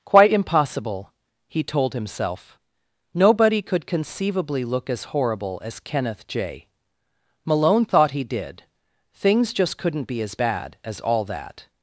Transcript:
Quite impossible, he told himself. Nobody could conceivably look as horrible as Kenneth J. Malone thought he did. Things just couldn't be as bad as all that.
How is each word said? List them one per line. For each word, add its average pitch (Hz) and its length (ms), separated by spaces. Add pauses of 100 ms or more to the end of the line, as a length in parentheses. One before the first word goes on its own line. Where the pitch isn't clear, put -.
Quite 202 260
impossible, 139 800 (360)
he 160 160
told 135 300
himself. 104 640 (560)
Nobody 214 480
could 180 260
conceivably 160 760
look 123 260
as 123 160
horrible 104 580
as 113 160
Kenneth 127 480
J. 87 400 (760)
Malone 160 420
thought 151 260
he 139 120
did. 101 400 (500)
Things 220 380
just 180 260
couldn't 151 280
be 117 160
as 104 140
bad 98 500
as 107 180
all 113 240
that. 76 440 (140)